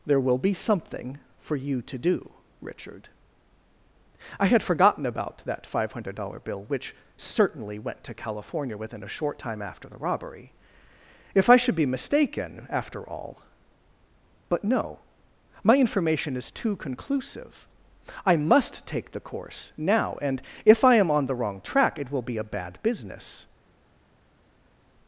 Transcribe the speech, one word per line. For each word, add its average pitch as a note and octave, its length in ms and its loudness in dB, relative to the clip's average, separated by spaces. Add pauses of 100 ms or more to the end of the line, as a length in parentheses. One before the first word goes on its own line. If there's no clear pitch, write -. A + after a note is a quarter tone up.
"There C#3+ 140 4
will B2+ 180 4
be F#3 160 2
something D3+ 640 -2 (200)
for - 160 -4
you C3+ 280 -2
to - 140 -10
do, D3+ 360 -2 (260)
Richard. - 500 -14 (1300)
I G3+ 60 4
had G#3 180 4
forgotten F3 420 4
about A2+ 400 -6
that - 200 -6
five A2+ 260 -2
hundred G2 240 -10
dollar G#2 240 -8
bill, G2+ 240 -8
which A#2+ 320 -6 (220)
certainly A2 640 -2
went A#2 260 -10
to - 80 -10
California A2+ 640 -6
within G#2+ 260 -10
a G#2 60 -12
short D3 300 -4
time A2 220 -6
after - 260 -10
the G#2+ 100 -16
robbery. B2 560 -6 (800)
If F#3+ 160 4
I B3 60 10
should B3 200 2
be D#3 100 2
mistaken, B2+ 840 -2
after A#2 380 -6
all - 340 -10 (1080)
but - 160 -2
no! D#3 340 -2 (640)
my B3 140 8
information E3+ 580 2
is B2+ 160 -8
too G#3+ 240 -2
conclusive - 920 -6 (580)
I F3+ 100 6
must E3 500 4
take - 260 -6
the A#2 80 -8
course, - 580 -10
now, D#3 440 0
and C3+ 200 -2 (240)
if A3 180 10
I B3+ 120 8
am G3 140 6
on D3 180 2
the C3 80 0
wrong G#2 260 -2
track, - 360 2
it C3+ 140 -6
will C3+ 120 -2
be A#2 140 -4
a G#2+ 60 -2
bad F2+ 400 -8
business. D3 640 -6 (1600)